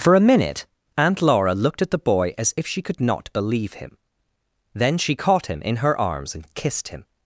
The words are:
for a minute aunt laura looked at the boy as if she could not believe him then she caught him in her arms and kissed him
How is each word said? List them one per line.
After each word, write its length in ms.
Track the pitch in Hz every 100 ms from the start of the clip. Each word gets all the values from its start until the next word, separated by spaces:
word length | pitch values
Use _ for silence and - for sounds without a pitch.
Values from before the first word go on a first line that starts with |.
for 140 | 170
a 120 | 190 214
minute 380 | 254 80 - - _ _ -
aunt 240 | 156 190
laura 320 | 156 113 95
looked 260 | 92 127 -
at 120 | 185
the 140 | 175
boy 280 | - 95 90
as 200 | - 117 -
if 80 |
she 160 | - -
could 180 | - 175
not 300 | 120 104 -
believe 400 | 107 104 117 104
him 260 | - - _ _ _ _ _ _ _ _
then 240 | 107 123 170
she 160 | -
caught 320 | 139 - 185
him 160 | - 78
in 140 | -
her 200 | 113 147
arms 380 | - 98 71 69
and 180 | 80 82
kissed 320 | - - - -
him 180 | 71 - _